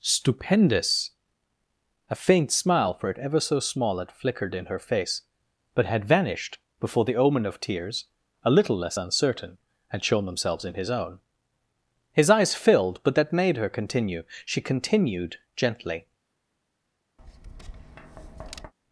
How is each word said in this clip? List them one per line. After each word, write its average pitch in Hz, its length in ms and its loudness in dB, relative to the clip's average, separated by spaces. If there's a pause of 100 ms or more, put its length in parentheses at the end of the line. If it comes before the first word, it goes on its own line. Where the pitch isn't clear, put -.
"Stupendous." - 1080 2 (960)
A 123 60 -4
faint 160 400 4
smile 143 400 2
for - 180 -4
it - 80 -6
ever 139 220 -2
so 147 200 -2
small 110 380 -2
had 90 140 -8
flickered 107 420 -6
in 92 120 -8
her 95 120 -6
face, - 440 -4 (520)
but 120 120 2
had 107 180 -2
vanished 123 540 0 (220)
before 117 260 0
the 117 100 -2
omen 131 300 2
of - 160 -8
tears, 95 420 -6 (400)
a 117 60 4
little 151 260 4
less 87 220 -4
uncertain, 92 600 -2 (300)
had - 160 -8
shown 104 220 0
themselves 90 380 -4
in 90 100 -8
his 95 160 -6
own. 95 300 -6 (920)
His 156 180 4
eyes 214 260 4
filled 101 480 4
but 135 120 2
that 151 160 2
made 175 260 2
her 104 120 -2
continue. 101 540 -2 (200)
She - 160 -4
continued 123 760 0 (200)
gently. 107 520 -4 (2750)